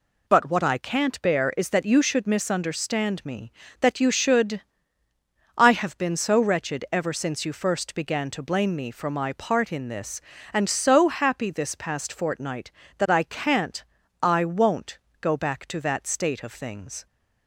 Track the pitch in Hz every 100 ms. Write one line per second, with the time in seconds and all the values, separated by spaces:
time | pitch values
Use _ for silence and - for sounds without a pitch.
0 | _ _ _ 185 143 175 165 131 - 262
1 | 285 - 185 147 131 - 185 196 196 262
2 | 285 262 208 208 - 185 165 156 - 226
3 | 214 185 143 113 113 _ - _ 254 -
4 | 254 - - 247 214 214 _ _ _ _
5 | _ _ _ _ _ - 240 226 196 -
6 | 175 170 - 214 214 170 - 139 - 180
7 | 165 156 170 151 156 - 190 170 - -
8 | 156 151 139 - 139 185 202 165 123 -
9 | 151 143 135 131 - 233 226 151 123 110
10 | 98 - - - - 214 202 - - 269
11 | 339 - 277 - 214 165 143 - - 147
12 | - - 165 - 139 123 - _ - _
13 | 196 170 165 - 302 262 160 - _ _
14 | _ _ 180 170 170 180 226 160 - -
15 | _ _ 160 156 151 135 - 165 143 135
16 | - - 165 131 117 - 127 104 95 -
17 | - _ _ _